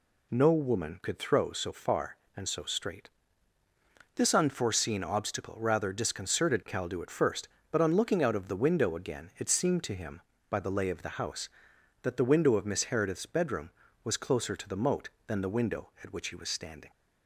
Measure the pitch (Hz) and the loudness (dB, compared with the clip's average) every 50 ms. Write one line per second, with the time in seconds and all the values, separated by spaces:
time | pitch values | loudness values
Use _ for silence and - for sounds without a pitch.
0 | _ _ _ _ _ _ 117 120 139 160 165 156 143 127 120 95 80 78 87 - | _ _ _ _ _ _ 2 6 6 6 6 4 2 0 0 0 0 -6 -10 -8
1 | - - 92 - - - 147 127 90 82 85 - - - - - - - 113 80 | -8 -8 -8 -6 0 2 4 4 4 2 -4 -6 -6 -6 -8 -6 0 0 0 0
2 | 71 - - _ _ _ _ 104 98 92 - - 87 - - - - 98 85 101 | 0 -6 -10 _ _ _ _ -8 -6 -6 -6 -6 -6 -6 -6 -6 -6 -8 -10 -10
3 | _ - _ _ _ _ _ _ _ _ _ _ _ _ _ _ _ _ _ - | _ -20 _ _ _ _ _ _ _ _ _ _ _ _ _ _ _ _ _ -20
4 | - _ _ - 247 - - 196 165 139 - - 123 113 107 - - - 110 101 | -20 _ _ 2 2 4 6 6 4 4 2 2 0 2 2 2 0 0 -2 -4
5 | 90 82 98 107 107 - - - - - 82 107 113 113 110 107 104 95 95 107 | -2 -2 -2 -2 -2 -2 -8 -8 -10 -10 -10 -2 2 2 2 2 2 -2 -2 -2
6 | 113 - - - 98 - - - 165 170 131 101 - - - 98 90 87 95 85 | -2 -2 -2 -4 -4 -2 0 2 2 2 2 0 0 -4 -4 -4 -4 -4 -6 -6
7 | 80 - - - 156 110 - - - - _ _ _ _ - 156 165 160 165 196 | -8 -10 0 0 0 0 0 -4 -12 -12 _ _ _ _ 0 2 4 4 4 4
8 | 233 - 226 180 143 117 107 104 92 - 101 92 120 160 180 165 123 90 82 85 | 4 2 2 4 4 4 2 0 -2 -2 -2 2 2 2 4 4 2 2 0 -4
9 | 87 - 76 71 78 90 _ - - - - - - 180 180 170 - - 104 92 | -8 -8 -10 -10 -12 -16 _ -8 -2 0 0 2 2 2 0 0 -2 -4 -8 -6
10 | 90 71 71 87 _ _ _ _ _ _ 107 104 90 98 95 101 95 92 90 - | -8 -10 -10 -14 _ _ _ _ _ _ -4 -2 -2 0 0 0 0 0 -2 -4
11 | - 92 - - 120 78 - - - - _ - - - _ _ _ _ _ _ | -6 -10 -6 -6 -6 -6 -6 -10 -12 -12 _ -20 -20 -20 _ _ _ _ _ _
12 | - 127 - - 127 120 147 165 160 143 113 101 92 104 98 - - - 127 113 | -6 -4 0 2 4 4 6 6 6 6 4 4 2 0 -2 -2 -2 -2 0 0
13 | 104 95 92 - - - - 160 175 143 110 78 73 - _ _ _ _ _ _ | 0 0 -2 -6 -10 -4 -2 -2 -2 0 -4 -6 -6 -10 _ _ _ _ _ _
14 | _ 120 - - - - 139 120 - - 98 - - 95 95 95 113 139 110 - | _ -4 -4 -4 0 0 0 0 2 -2 -6 -8 -6 -8 -4 0 0 0 0 0
15 | - - _ _ _ - 107 101 95 95 101 120 120 104 - 71 - - _ - | -4 -14 _ _ _ -4 -2 -2 -2 0 0 0 0 0 -2 -4 -8 -12 _ -18
16 | - - - 87 - - 90 85 85 - - - - 82 80 71 - - _ _ | -16 -10 -10 -8 -8 -8 -12 -10 -8 -6 -6 -6 -8 -12 -14 -16 -20 -20 _ _
17 | _ _ _ _ _ | _ _ _ _ _